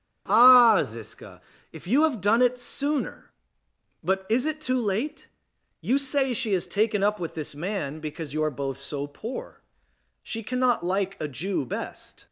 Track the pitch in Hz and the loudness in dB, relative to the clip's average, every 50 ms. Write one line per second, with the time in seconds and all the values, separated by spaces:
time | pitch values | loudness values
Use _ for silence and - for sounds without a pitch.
0 | _ _ _ _ _ - 196 226 247 254 254 247 240 233 214 180 147 117 110 117 | _ _ _ _ _ 2 4 6 8 8 8 8 8 6 6 4 2 0 -4 -6
1 | 104 - - - 120 98 92 90 _ - - _ _ _ - 151 - 170 226 285 | -6 -8 -8 -10 -12 -14 -14 -16 _ -20 -20 _ _ _ -14 -10 -2 0 2 2
2 | 320 311 262 196 165 208 220 240 254 247 254 - - - - - 269 285 311 277 | 2 2 0 0 0 2 4 4 2 2 0 -2 -4 -4 -2 0 0 0 0 0
3 | 185 113 - - - _ _ _ _ _ _ _ _ _ _ _ _ _ _ _ | -2 -4 -8 -14 -20 _ _ _ _ _ _ _ _ _ _ _ _ _ _ _
4 | - 160 190 190 - - 220 262 247 311 302 - - - 254 254 226 202 190 214 | -2 -2 -2 -2 0 -2 0 0 0 -2 -2 -4 -2 -2 0 0 0 0 -2 -2
5 | 277 302 - - - _ _ _ _ _ _ _ _ _ _ _ - 175 254 277 | -4 -6 -8 -14 -20 _ _ _ _ _ _ _ _ _ _ _ -2 0 2 2
6 | - - - 285 269 262 240 - - 220 196 175 170 - - 202 220 220 - 196 | 2 2 2 2 2 2 0 0 0 0 0 0 -2 -2 0 0 0 2 2 0
7 | 190 208 208 202 175 156 - 165 147 - - 143 165 196 214 190 151 139 147 160 | 0 0 0 -2 -6 -6 -4 -4 -4 -4 -4 -4 -6 -4 -4 -4 -4 -4 -6 -6
8 | 147 151 143 - 165 131 135 151 151 156 131 127 139 135 131 - - - 147 139 | -8 -8 -6 -6 -8 -4 -2 -2 -2 -2 -2 -2 -4 -4 -4 -4 -4 -4 -2 -4
9 | 143 143 - - - 233 269 190 104 85 - _ _ _ _ _ _ _ _ _ | -6 -6 -8 -8 -6 -6 -4 -6 -8 -10 -16 _ _ _ _ _ _ _ _ _
10 | _ _ _ _ _ - - 226 214 - 254 254 254 254 - - 170 175 185 202 | _ _ _ _ _ -6 -6 -6 -4 -4 -2 0 2 2 0 0 0 0 0 0
11 | 196 - - _ 156 147 123 - 165 202 196 160 135 117 190 233 190 92 - - | -2 -4 -6 _ -8 -6 -6 -6 -4 0 0 0 0 -2 -4 -6 -6 -8 -8 -12
12 | - - - - - _ | -14 -14 -16 -18 -20 _